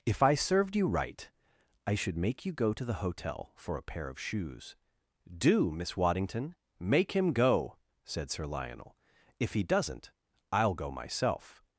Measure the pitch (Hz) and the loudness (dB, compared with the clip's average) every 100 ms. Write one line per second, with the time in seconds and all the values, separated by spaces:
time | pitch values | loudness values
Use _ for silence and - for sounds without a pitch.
0 | - 101 139 147 - 190 196 208 180 82 | 0 4 6 4 4 2 2 2 2 2
1 | 65 - - _ _ _ _ _ - 104 | -2 -8 -20 _ _ _ _ _ -2 0
2 | - 85 92 127 190 160 113 110 123 92 | 0 0 0 0 -6 0 0 0 -4 -2
3 | 90 85 - - - - - 82 - 85 | -2 -4 -8 -8 -12 -12 -6 -6 -6 -8
4 | 69 67 - 107 82 60 - - _ _ | -8 -8 -6 -4 -4 -8 -16 -20 _ _
5 | _ _ - 87 120 220 104 80 85 - | _ _ -18 2 4 4 2 0 -4 2
6 | 87 87 95 117 147 - _ _ 90 139 | 2 2 -2 -4 -6 -10 _ _ 2 2
7 | 196 196 185 117 131 98 62 - _ _ | 2 2 2 4 4 4 0 -10 _ _
8 | - - 71 - 76 71 62 58 - _ | -10 -8 -6 -6 -6 -6 -6 -12 -18 _
9 | _ _ _ _ 117 107 90 190 117 64 | _ _ _ _ -2 -2 2 0 0 -8
10 | - _ _ _ _ 101 110 85 71 65 | -14 _ _ _ _ 2 2 0 -6 -6
11 | 120 - 123 - - - _ | -8 -2 0 -2 -8 -20 _